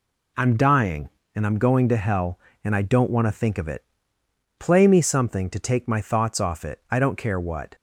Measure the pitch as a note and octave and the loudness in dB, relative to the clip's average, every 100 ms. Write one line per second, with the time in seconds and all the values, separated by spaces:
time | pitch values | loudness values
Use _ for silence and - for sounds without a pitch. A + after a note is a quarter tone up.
0 | _ _ _ - B2+ A2 C#3 C#3+ G#2 D2+ | _ _ _ -2 0 2 4 4 2 -4
1 | D2 _ _ G#2+ G#2 G#2 B2 C3 B2 A#2 | -10 _ _ -4 -2 0 2 2 2 0
2 | G2 G2+ F2+ F2+ _ _ G#2+ G#2 G2 B2 | 0 -2 -2 -6 _ _ -4 -2 2 2
3 | A#2+ A#2 A2+ - A2+ G2+ D#2 C2+ _ _ | 2 0 0 0 -2 -2 -6 -10 _ _
4 | _ _ _ _ _ _ - F3+ G3 F#3 | _ _ _ _ _ _ 2 4 6 4
5 | - C#3 A#2 F#2+ F#2 G#2 - B2 A#2 A2 | 2 -2 -2 -4 -6 -6 -4 -4 -2 -4
6 | - A2 A2 - F#2+ E2 D#2 - _ B2 | -2 -2 -2 -2 -4 -4 -10 -12 _ -2
7 | C3+ G#2 A#2 F#2 E2+ D#2 - - | -2 -4 -6 -4 -4 -8 -10 -16